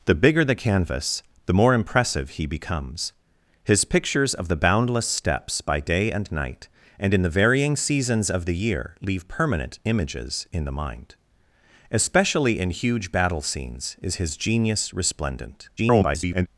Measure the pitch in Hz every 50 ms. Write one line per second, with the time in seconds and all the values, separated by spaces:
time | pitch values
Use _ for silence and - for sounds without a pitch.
0 | _ - 90 76 107 151 156 165 160 131 123 - - 117 98 95 87 - 71 67
1 | - - - - _ _ _ - _ - 90 95 110 127 127 117 101 - - 127
2 | 120 - - 76 67 65 - - 82 69 80 76 - - 90 78 69 65 80 -
3 | - - _ _ _ _ _ _ _ _ _ _ _ - 107 101 - _ - 180
4 | - - - 143 139 131 - - 95 82 87 73 - 87 98 110 123 120 123 117
5 | 113 - - - - 90 69 58 - - - - - - 73 76 73 - 85 90
6 | 104 113 - 104 101 - 87 78 69 64 64 _ - _ _ _ _ _ _ -
7 | 98 98 101 95 90 87 78 98 101 117 127 139 139 147 147 143 - - 147 139
8 | 127 120 117 110 104 95 92 92 85 90 87 85 104 117 95 67 60 - - _
9 | - 95 98 90 - - - - 160 151 107 78 64 - - - _ 110 113 110
10 | 78 - - 67 60 65 - - - _ - 85 76 69 67 71 76 67 55 58
11 | 62 _ - _ _ _ _ _ _ _ _ _ _ _ _ _ _ _ - 110
12 | - - - 175 196 - - 170 143 123 110 - 92 90 85 - - 123 120 117
13 | 95 87 - 92 90 90 87 78 73 - - 78 65 62 60 65 - - - _
14 | - 92 - - 90 78 73 - - - 113 117 113 110 107 104 - - - 95
15 | - - - - 78 69 65 60 58 57 - _ - - _ - 110 120 123 107
16 | 95 73 73 82 - 90 87 92 90 - _